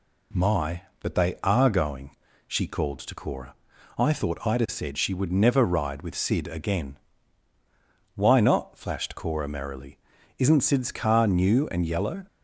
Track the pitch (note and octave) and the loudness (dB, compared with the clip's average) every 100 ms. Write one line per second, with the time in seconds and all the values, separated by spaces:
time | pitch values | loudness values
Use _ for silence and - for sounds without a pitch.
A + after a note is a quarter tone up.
0 | _ _ _ F2+ F#2+ G2+ D2+ F2 - _ | _ _ _ 0 2 0 -2 -6 -12 _
1 | - - F2+ - F#2+ A2 C3+ F#2 D2+ C2+ | -4 0 0 0 0 4 4 2 -2 -6
2 | C#2 _ _ _ _ - F2+ - D2+ C2+ | -12 _ _ _ _ -6 -4 -2 -4 -4
3 | - - D#2 C2+ C2 - _ _ - - | -12 -10 -8 -8 -10 -18 _ _ -14 -2
4 | B2+ D3+ F#2 E2 A2 A#2+ A#2 - D2+ C#2 | -2 0 -2 -2 -2 0 -2 -4 -8 -6
5 | - F#2 F#2+ F#2+ A2+ B2+ G#2 E2+ C#2+ C#2+ | -4 -4 0 4 4 4 2 0 -2 -6
6 | E2 - - F#2 C#2+ D#2+ G2+ F#2+ C#2 C2+ | -10 -8 -2 -2 -2 -6 -2 -2 -4 -12
7 | _ _ _ _ _ _ _ _ _ _ | _ _ _ _ _ _ _ _ _ _
8 | _ - G#2 C3 G#2+ F#3 - - - C#2+ | _ 0 4 6 6 2 -2 -12 -8 -6
9 | - - F2+ D#2 D2 C#2+ C#2 C2+ C#2 - | -6 -6 -4 -2 -4 -4 -6 -8 -12 -18
10 | _ _ _ _ C3 D#3 - C3+ A#2+ - | _ _ _ _ 4 4 4 0 0 -2
11 | A2 A2+ A2 F2+ F#2 A#2+ C#3+ F2 E2 E2 | 2 4 4 4 4 4 2 -2 0 -2
12 | G#2 F#3+ F#3+ _ | -2 -6 -12 _